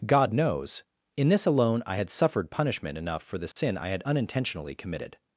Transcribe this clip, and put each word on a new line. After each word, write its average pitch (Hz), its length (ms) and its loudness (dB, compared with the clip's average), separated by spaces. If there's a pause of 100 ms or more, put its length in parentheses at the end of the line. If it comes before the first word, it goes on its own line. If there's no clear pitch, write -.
God 123 300 4
knows, 98 480 0 (340)
in 139 140 4
this 202 160 4
alone 120 380 4
I 95 120 -4
had 101 120 -2
suffered 113 420 2
punishment 107 460 -2
enough 80 260 -4
for - 140 -10
the 85 120 -4
sin 117 280 -2
I 87 140 -6
had 95 140 -4
unintentionally 117 720 -2
committed. - 420 -10 (200)